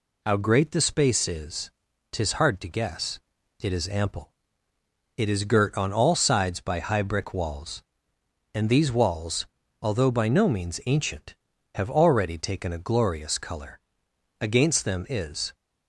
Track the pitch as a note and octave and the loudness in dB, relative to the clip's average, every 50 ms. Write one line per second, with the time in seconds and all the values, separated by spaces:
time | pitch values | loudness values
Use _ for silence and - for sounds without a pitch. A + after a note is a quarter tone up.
0 | _ _ _ _ _ G#2+ G2+ G2+ G2 G#2+ A2+ C3+ D#3+ - - E3 C#3+ - - - | _ _ _ _ _ 0 0 0 4 4 4 4 4 2 0 -2 -2 0 0 2
1 | D3 C3 A2+ - - - F2 D#2 D2+ D#2 - - - - _ _ _ _ _ _ | 2 2 2 0 -2 -2 -6 -8 -8 -10 -10 -10 -12 -12 _ _ _ _ _ _
2 | _ _ - - A2 - - - D#3 D3 G2 F#2 - F2 - A2 A2+ F#2 D#2 - | _ _ -6 -4 -2 -2 0 2 0 0 0 -2 -10 -8 -4 -4 -4 -4 -6 -8
3 | - - - - _ _ _ _ _ _ _ _ - G2 F2+ F2 E2+ F#2+ G2+ G2+ | -8 -8 -8 -12 _ _ _ _ _ _ _ _ -4 -2 -2 -2 -2 -2 -2 -2
4 | G2+ G2 - E2+ - _ _ _ _ _ _ _ _ _ _ _ _ _ _ _ | -2 -2 -2 -8 -14 _ _ _ _ _ _ _ _ _ _ _ _ _ _ _
5 | _ _ _ - A2+ G2+ G#2 G2+ G2+ G2+ A#2 A2 G#2 F2+ - G#2+ G2 G2 G2 A2 | _ _ _ -4 -2 0 0 -2 0 4 4 4 4 4 0 -2 -2 0 2 2
6 | A#2+ D#3 F3 - - - C3 G#2 F#2+ F#2 F2 - _ - F2+ E2+ - - G#2+ G#2+ | 4 4 4 2 2 2 2 2 2 0 -2 -6 _ -4 -4 -4 -2 0 0 0
7 | G2+ G2 G#2 G2+ - - - F#2 E2+ D#2 D2 D2 D#2 - - - _ _ _ _ | 0 0 -2 -2 -2 -4 -4 -4 -4 -4 -6 -10 -12 -12 -14 -14 _ _ _ _
8 | _ _ _ _ _ _ _ _ _ _ - A2 A2 A2 A#2+ C#3+ D#3+ C#3 A2+ B2 | _ _ _ _ _ _ _ _ _ _ -2 -2 2 4 4 4 4 4 2 2
9 | A#2 F#2+ E2 D#2+ D#2+ E2 - - - _ _ _ _ _ _ _ - G#2+ G#2 A2+ | 2 2 2 -2 -8 -8 -6 -8 -8 _ _ _ _ _ _ _ -4 -2 2 2
10 | C3 C3+ A#2 A#2+ A2 A2 B2+ F3+ A3+ F#3+ A#2+ F#2 F2 F2 F2 - - B2 C#3 D3+ | 2 2 2 2 2 2 4 4 4 4 2 0 -2 -6 -8 -6 -2 0 0 0
11 | - - D#2+ D2+ _ - - _ _ _ _ _ _ _ _ - G2 A2+ C#3 D3+ | 0 -2 -8 -10 _ -20 -20 _ _ _ _ _ _ _ _ -4 -4 0 2 4
12 | E3 F3 C3+ A2+ F#2 D#2+ E2+ D#2 - - G2 - - F#2 E2+ E2 D#2+ - A2+ A#2+ | 6 6 6 4 2 0 -4 -8 -6 -6 -6 -4 -4 -6 -6 -4 -4 0 2 2
13 | A#2 G2 E2 D#2 D2+ D2+ - - - - F2 D2+ D2 - - _ _ _ _ _ | 2 2 -2 -4 -6 -6 -6 -6 -6 -8 -10 -10 -10 -14 -18 _ _ _ _ _
14 | _ _ _ _ _ _ _ _ A#2+ A2 G#2+ B2 C#3+ E3 C#3 - - A2+ F#2+ F2+ | _ _ _ _ _ _ _ _ -4 2 4 4 4 4 2 0 -2 -2 -2 -2
15 | F2+ - C#3 G#2+ E2+ D2 D#2+ - - - - _ _ _ _ _ _ | -4 -4 -4 -6 -6 -6 -6 -8 -8 -8 -10 _ _ _ _ _ _